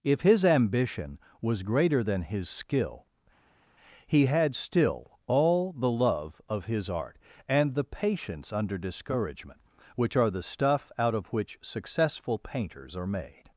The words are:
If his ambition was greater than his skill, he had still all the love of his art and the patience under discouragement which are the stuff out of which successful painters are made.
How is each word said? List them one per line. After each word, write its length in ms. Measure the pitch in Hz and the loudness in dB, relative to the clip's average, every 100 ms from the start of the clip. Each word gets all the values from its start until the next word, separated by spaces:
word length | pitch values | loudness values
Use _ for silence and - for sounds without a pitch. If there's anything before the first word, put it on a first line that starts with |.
If 180 | 143 143 | 0 4
his 220 | 180 220 | 4 6
ambition 760 | 180 151 110 120 113 - 73 73 _ _ | 6 6 4 2 0 -4 -10 -12 _ _
was 180 | 113 107 | -2 -2
greater 420 | 95 123 170 139 | 0 2 4 2
than 200 | 107 98 | 2 -2
his 260 | 82 101 87 | -2 -4 -6
skill, 560 | - - 139 82 60 _ _ _ _ _ _ _ _ - - | -10 -2 0 0 -6 _ _ _ _ _ _ _ _ -20 -20
he 220 | - 151 135 | 0 4 4
had 280 | 156 156 | 4 2
still 640 | 127 - 175 127 64 - _ | 0 -2 2 2 0 -12 _
all 480 | - 131 160 175 185 | 0 2 4 2 -2
the 160 | 156 123 | 0 0
love 500 | 117 123 80 78 - _ | 4 2 2 -4 -12 _
of 180 | 107 | -6
his 220 | 101 110 98 | -2 -2 -2
art 300 | 85 62 - _ - - | -4 -6 -12 _ -20 -2
and 240 | 139 147 | 0 0
the 100 | 131 | -2
patience 720 | 139 - 208 202 - 80 - | -6 -4 -2 -2 -6 -10 -6
under 240 | 104 104 95 | -4 -2 -4
discouragement 840 | 92 - - 127 92 69 - - _ _ - | -6 -8 -4 -2 -2 -6 -18 -20 _ _ -14
which 220 | - 117 135 | -4 0 2
are 140 | 113 | 2
the 120 | 92 | 0
stuff 480 | - - 139 143 - - | -8 -2 0 0 -2 -2
out 180 | 117 | 0
of 120 | 107 95 | 0 -2
which 240 | 113 101 - | -4 -4 -10
successful 760 | - 110 - - 156 - - 113 | -10 -10 -6 -2 -2 -2 -6 -6
painters 580 | - 135 98 - 67 90 | -4 -6 -6 -10 -12 -8
are 100 | 90 | -4
made. 440 | 98 65 - - | -4 -6 -18 -20